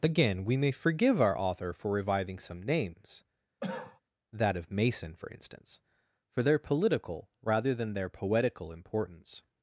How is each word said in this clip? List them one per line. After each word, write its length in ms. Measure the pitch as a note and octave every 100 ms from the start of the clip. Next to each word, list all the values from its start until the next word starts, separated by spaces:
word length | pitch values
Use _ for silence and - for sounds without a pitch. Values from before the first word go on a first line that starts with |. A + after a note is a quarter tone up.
Again, 420 | D#3+ D#3+ A#2+ F#2
we 120 | G2 C3
may 140 | C#3
forgive 500 | - D#3+ D#3+ B3+ G#3+
our 160 | G#2+ -
author 360 | F#2+ F2 F2+
for 200 | - G#2
reviving 480 | G2+ G2 G2 F#2+ F#2
some 220 | - F2
names, 600 | G#2 D#3+ G2 E2+ - - _ _ _ _ - - - - _ _ _
that 240 | G#2+ G#2 F2+
of 160 | E2+
Mason, 420 | G2 A#2+ - D#2+
for 160 | D#2+ -
instance, 500 | - - - - - _ _ _ _ _
for 140 | -
their 160 | B2 D3+
political 720 | - D3 G#3+ A#2+ - E2 - _
rather 340 | A2 A2 B2+
than 180 | A#2+ A2
their 160 | G2 F#2
poetical 640 | - G2 A2 A#2+ - E2+
importance. 680 | E2 - A2 F#2+ E2 - - _ _